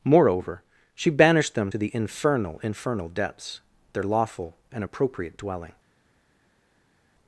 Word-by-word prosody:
Moreover, 135 - +4 0.3
She - - +1
banished 155 0 +6
them 105 -4 -1
to 105 - -5
the 105 -1 -2
infernal 115 - -1
infernal 105 -3 -5
depths, 85 - -6 0.3
their - - -3
lawful 110 -5 -2 0.2
and 110 -5 -6
appropriate 95 - -4
dwelling. 90 -5 -9
105 Hz, 115 wpm, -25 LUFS, 95-130 Hz, 0.3 s, banished